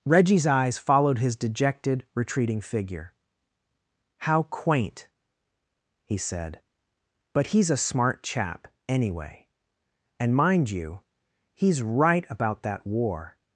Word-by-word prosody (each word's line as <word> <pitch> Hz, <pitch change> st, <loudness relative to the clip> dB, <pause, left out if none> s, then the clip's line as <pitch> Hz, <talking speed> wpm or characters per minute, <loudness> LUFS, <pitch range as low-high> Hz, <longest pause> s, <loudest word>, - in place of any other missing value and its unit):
Reggie's 175 Hz, +2 st, +6 dB
eyes 130 Hz, -3 st, +2 dB
followed 140 Hz, -2 st, +4 dB
his 125 Hz, -1 st, 0 dB
dejected, 130 Hz, +3 st, -1 dB
retreating 120 Hz, -1 st, -1 dB
figure." 95 Hz, -5 st, -7 dB, 1.1 s
How 160 Hz, +1 st, +2 dB
quaint!" 155 Hz, -, -2 dB, 1.0 s
he 105 Hz, -, -4 dB
said." 85 Hz, -4 st, -6 dB, 0.7 s
But 140 Hz, -1 st, +2 dB
he's 210 Hz, -4 st, +3 dB
a 155 Hz, -, +2 dB
smart 125 Hz, +1 st, 0 dB
chap, -, -, -5 dB, 0.2 s
anyway. 95 Hz, -, -3 dB, 0.7 s
And, 120 Hz, +1 st, +1 dB
mind 160 Hz, -, +3 dB
you, 90 Hz, 0 st, -8 dB, 0.5 s
he's 185 Hz, -10 st, +1 dB
right 155 Hz, +10 st, +3 dB
about 110 Hz, -2 st, -3 dB
that 105 Hz, -1 st, -6 dB
war." 100 Hz, -6 st, -4 dB
125 Hz, 110 wpm, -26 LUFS, 105-145 Hz, 1.1 s, Reggie's